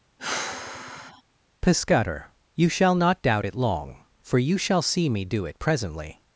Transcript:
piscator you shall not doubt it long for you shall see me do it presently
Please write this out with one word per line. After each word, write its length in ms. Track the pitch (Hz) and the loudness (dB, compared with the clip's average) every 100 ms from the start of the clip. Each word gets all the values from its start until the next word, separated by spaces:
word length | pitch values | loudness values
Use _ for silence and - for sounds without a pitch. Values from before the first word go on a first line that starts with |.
| _ _ - - - - - - - - - - _ _ _ _ | _ _ -6 -6 -6 -10 -12 -14 -16 -16 -18 -20 _ _ _ _
piscator 640 | - 170 - 151 95 76 - _ _ | 2 2 4 2 2 -6 -12 _ _
you 140 | - 165 | 2 2
shall 260 | - 185 | 4 2
not 280 | 180 175 185 | 4 2 2
doubt 240 | 135 107 | 2 0
it 100 | 101 | -2
long 420 | 127 123 85 67 65 _ _ | -2 0 0 -4 -16 _ _
for 180 | - 127 | 0 2
you 180 | 131 190 | 2 0
shall 260 | - 185 | 0 0
see 260 | - - 160 | 0 0 0
me 160 | 104 | -2
do 200 | 92 110 | -2 -4
it 140 | 82 - | -4 -4
presently 640 | - 156 98 78 76 - _ | -2 0 -2 -8 -12 -16 _